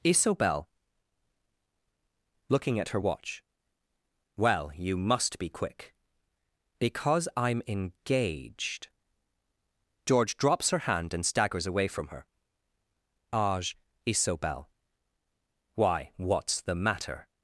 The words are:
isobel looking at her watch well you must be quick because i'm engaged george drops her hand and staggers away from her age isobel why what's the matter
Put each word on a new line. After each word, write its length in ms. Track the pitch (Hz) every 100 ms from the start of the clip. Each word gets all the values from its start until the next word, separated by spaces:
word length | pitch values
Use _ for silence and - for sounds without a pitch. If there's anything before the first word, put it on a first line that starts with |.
isobel 640 | - 180 226 196 98 73 - _ _ _ _ _ _ _ _ _ _ _ _ _ _ _ _ _ _
looking 300 | 135 - 110
at 100 | -
her 100 | 107
watch 460 | 95 80 - - _ _ _ _ _ _ _ _ _ -
well 360 | 113 92 76 76
you 220 | 90 92
must 400 | 98 123 - -
be 120 | 85
quick 440 | - - - - _ _ _ _ _ _ _ _ _
because 480 | 120 - 147 165 170 -
i'm 260 | 120 120 -
engaged 1200 | 101 92 _ - 131 107 76 58 - - - - _ _ _ _ _ _ _ _ _ _ _ -
george 320 | 127 110 -
drops 320 | 143 175 -
her 80 | 180
hand 340 | - 90 85
and 120 | 87 87
staggers 400 | - 104 90 92
away 220 | 95 98
from 200 | - 78
her 180 | 65 - _ _ _ _ _ _ _ _ _ _
age 440 | 110 101 92 90 - _ _ -
isobel 640 | 107 - 85 80 65 71 _ _ _ _ _ _ _ _ _ _ -
why 360 | 101 82 - -
what's 440 | 92 90 - -
the 140 | - 87
matter 540 | 104 101 - 69 - _